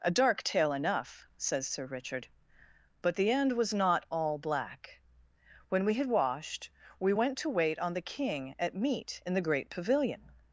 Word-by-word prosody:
'A -, -, +4 dB
dark 240 Hz, +5 st, +5 dB
tale 150 Hz, -2 st, +3 dB
enough,' 140 Hz, -, -2 dB
says 135 Hz, -, 0 dB
Sir 135 Hz, -, -4 dB
Richard, 130 Hz, -1 st, -7 dB, 0.8 s
'but 175 Hz, -1 st, +2 dB
the 195 Hz, +3 st, +3 dB
end 265 Hz, +1 st, +3 dB
was 235 Hz, -3 st, +2 dB
not 190 Hz, -4 st, +3 dB
all 155 Hz, -2 st, -1 dB
black. 150 Hz, -4 st, -5 dB, 0.7 s
When 190 Hz, 0 st, +2 dB
we 215 Hz, -, +4 dB
had 275 Hz, +5 st, 0 dB
washed, 145 Hz, -, 0 dB, 0.3 s
we 190 Hz, +1 st, +3 dB
went 240 Hz, +6 st, +2 dB
to 315 Hz, -, -2 dB
wait 160 Hz, -, +2 dB
on 175 Hz, 0 st, -2 dB
the 180 Hz, -, -2 dB
King 150 Hz, -, -4 dB
at 175 Hz, +2 st, -1 dB
meat 260 Hz, +4 st, -2 dB
in 180 Hz, -, -1 dB
the 190 Hz, -, +3 dB
great 155 Hz, -6 st, 0 dB
pavilion. 260 Hz, +10 st, 0 dB
175 Hz, 175 wpm, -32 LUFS, 150-225 Hz, 0.8 s, dark